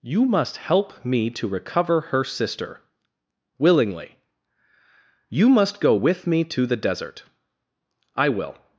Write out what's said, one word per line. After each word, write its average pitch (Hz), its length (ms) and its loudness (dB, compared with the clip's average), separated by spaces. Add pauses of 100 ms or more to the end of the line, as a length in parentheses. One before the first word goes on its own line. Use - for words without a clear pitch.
"You 170 240 0
must 190 320 -2
help - 480 -2
me 120 260 0
to - 160 -6
recover 165 540 -2
her 135 220 -2
sister." - 580 -6 (760)
"Willingly." 120 580 2 (1120)
"You 165 180 2
must 214 320 4
go 127 160 4
with 131 320 0
me 165 200 0
to 127 200 -2
the 120 120 -2
desert." 92 460 -6 (920)
"I 143 140 0
will." 87 260 -6 (240)